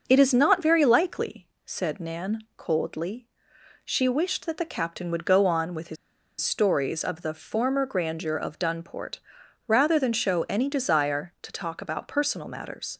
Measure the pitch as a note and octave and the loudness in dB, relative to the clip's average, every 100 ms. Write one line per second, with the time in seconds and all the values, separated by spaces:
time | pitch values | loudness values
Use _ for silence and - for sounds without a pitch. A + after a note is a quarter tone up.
0 | _ C4 C#4 B3 D#4 F#4+ D#4 E4 C#4 A#3+ | _ 6 6 6 4 4 4 4 6 4
1 | F4+ - - - _ _ - - E3+ - | 2 -2 -6 -6 _ _ -16 -4 -4 -4
2 | E3 E3 F#3+ A3 A3 - - D#3+ D#3+ D#3 | -6 -6 -4 -4 -6 -12 -2 0 0 -4
3 | F3 A#3 _ _ _ _ - - - - | -6 -6 _ _ _ _ -20 -20 -6 0
4 | B3+ B3+ D#4+ - - D#4+ E4 - E3+ - | 2 2 0 -2 -6 -4 -4 -4 -4 -4
5 | F3 E3+ E3+ F#3+ F#3+ E3 E3 E3+ D#3+ D#3+ | -4 -2 4 4 6 2 -2 -6 -8 -14
6 | _ _ _ - - - G3+ D#3 C#3 D#3+ | _ _ _ -8 -6 2 2 4 0 -2
7 | - E3+ D#3 D#3 - A3 B3+ C#4 C4+ F#3+ | -4 -4 -8 -8 -4 -2 0 0 0 -2
8 | D#3+ D#3+ E3+ D#3 D#3+ D#3+ E3 E3 E3+ - | -2 -4 -2 -2 -4 -4 -4 -4 -8 -10
9 | - - - - - _ - A3+ D4+ D#4+ | -10 -12 -18 -20 -20 _ 0 2 4 4
10 | B3+ A3 - F3 - G#3 C#4 C#4+ A#3+ D#3 | 2 0 0 0 0 0 0 0 2 2
11 | D3 C#3+ F3 _ - - E3+ D#3+ E3+ E3 | 2 -2 -6 _ -16 -8 -8 -6 -6 -8
12 | - C#4+ D4 F3 D3+ B2 - - - | -2 -2 -2 -4 -8 -10 -10 -10 -10